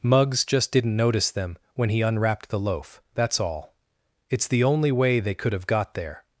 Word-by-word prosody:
Muggs 130 Hz, +1 st, +4 dB
just 135 Hz, -4 st, +1 dB
didn't 115 Hz, -5 st, +2 dB
notice 115 Hz, -2 st, +3 dB
them 90 Hz, -3 st, -7 dB, 0.2 s
when 120 Hz, -3 st, 0 dB
he 110 Hz, +2 st, +1 dB
unwrapped 110 Hz, -1 st, 0 dB
the 105 Hz, -, -3 dB
loaf, 100 Hz, -1 st, -6 dB
that's 120 Hz, -1 st, +1 dB
all. 80 Hz, -8 st, -6 dB, 0.6 s
It's -, -, +1 dB
the 125 Hz, -1 st, +2 dB
only 145 Hz, +2 st, +3 dB
way 125 Hz, -1 st, +3 dB
they 100 Hz, -3 st, -3 dB
could 120 Hz, -, -3 dB
have 95 Hz, -2 st, -6 dB
got 105 Hz, -2 st, 0 dB
there!" -, -, -9 dB
115 Hz, 195 wpm, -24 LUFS, 105-125 Hz, 0.6 s, Muggs